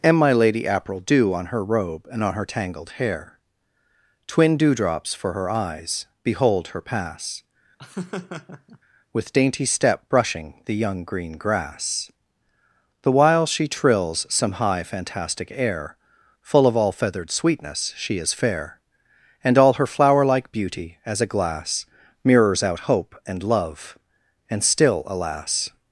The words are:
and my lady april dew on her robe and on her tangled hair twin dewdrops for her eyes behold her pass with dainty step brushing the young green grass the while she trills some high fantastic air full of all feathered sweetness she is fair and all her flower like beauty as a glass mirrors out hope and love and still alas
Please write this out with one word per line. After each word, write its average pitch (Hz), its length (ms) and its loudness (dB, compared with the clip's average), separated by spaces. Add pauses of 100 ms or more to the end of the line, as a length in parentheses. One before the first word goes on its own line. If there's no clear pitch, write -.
and 165 140 6
my 147 160 4
lady 113 340 2
april 95 320 -4
dew 107 340 2
on 87 140 -6
her 113 160 -4
robe 95 480 -4
and 113 120 -4
on 98 100 -2
her 101 120 -4
tangled 90 460 -8
hair 98 480 -6 (840)
twin 160 320 4
dewdrops 113 560 0
for 90 200 -6
her 95 160 -4
eyes 87 580 -6 (160)
behold 107 460 0
her 87 120 -8
pass - 640 -10 (1700)
with - 180 -4
dainty 135 320 0
step - 440 0
brushing 82 580 -2
the 107 100 -4
young 98 280 -4
green 85 340 -8
grass 85 760 -4 (920)
the 135 100 2
while 160 340 4
she 151 220 -4
trills 95 600 0
some 104 260 -2
high 92 300 -2
fantastic 90 680 -8
air 92 460 -6 (460)
full 139 240 6
of 117 100 4
all 104 160 2
feathered 92 380 -6
sweetness - 680 -4
she - 220 -6
is 80 160 -4
fair 87 460 -4 (640)
and 127 140 6
all 135 160 8
her 143 120 0
flower 143 400 4
like 131 260 0
beauty 87 540 -6
as 107 160 -4
a 113 40 2
glass 82 600 -4 (380)
mirrors 113 380 6
out 92 180 -2
hope - 360 -2 (100)
and 92 160 -8
love 95 560 -2 (520)
and 104 140 -2
still 113 420 2
alas 80 640 -6 (220)